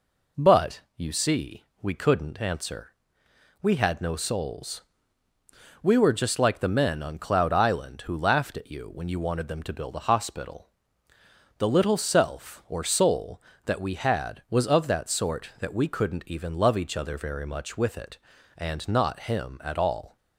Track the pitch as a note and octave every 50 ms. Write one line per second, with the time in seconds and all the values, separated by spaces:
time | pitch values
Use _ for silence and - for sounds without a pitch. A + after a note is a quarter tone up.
0 | _ _ _ _ _ _ _ - C#3+ F#3 F3 F2+ E2+ - - - _ _ _ -
1 | E2+ D#2 D2+ - - - D#3 A2+ C#2+ - - - _ _ _ _ - G2 F#2 -
2 | - D3+ C#3 D#2+ D2+ D#2 - - A2 F#2+ E2+ D#2+ - - C#2 G#1+ - - _ _
3 | _ _ _ _ _ _ _ _ _ _ _ _ - G#3 G#3 C3+ A2+ F2+ E2+ -
4 | F#2 E2+ D#2+ D#2 - - A#2 G2 D#2 C2+ A1+ - - - - - _ _ _ _
5 | _ _ _ _ _ _ _ _ _ _ _ - - - - _ - F3 A3+ B3
6 | A3+ D#3+ A2+ - B2+ B2 - - B2+ A#2 G#2 - - F#2+ F#2+ C3 C#3+ G#2 D#2 D2+
7 | D2 D2+ D#2 E2 - - G2+ F#2 F2 E2 D#2+ F#2 A2 - G2 D2 C#2 C2 C#2 -
8 | - - F2+ D#2 E2 G2 B2 D3 C#3+ - - - - - D2+ C2+ A#1 G1+ G1+ -
9 | E2+ F2 F2+ F2 E2 E2+ E2+ E2 D#2+ D2 D#2 D#2+ D#2 - D#2 - D2+ C2 - -
10 | - - A2+ A2+ - - _ D2+ C2 - - - - _ _ _ _ _ _ _
11 | _ _ _ _ _ _ _ _ _ _ _ _ G#2 G#2+ B2 F3 G3 G3+ G#3+ -
12 | - - - E3+ A2+ - C#2 - - - - - _ _ - E2+ E2 - - -
13 | F#3 E3 F2 B1 G1+ - - - _ - _ _ _ - F#2+ - F#2+ G2 F#2 -
14 | - C3+ A#2+ D#2+ C2 A#1 G#1 - _ _ A2 B2 B2 B2 C#3+ E3 D#3+ C#3 F#2+ D#2+
15 | - - - - G2+ E2+ D#2 - - - - - G2 - - G#2 C#3+ E3+ - -
16 | A2+ E2+ E2+ E2+ - - F2 D#2+ F2 E2+ D#2+ E2 G2 A#2+ A#2 G2 F2 - - E2
17 | D2 D2 D2 C#2+ - D2 C#2+ C#2+ D2 D2 C#2+ D2 - - - - A#2 A2+ - -
18 | - - - _ _ _ - _ _ _ _ - E2+ D#2+ D#2+ D#2 - - G#2 B2
19 | A2 D2+ - - - - - G2 B1+ C2 C2+ - - D#2 D2+ E2+ F2 E2+ A#1+ A1
20 | - - _ _ _ _ _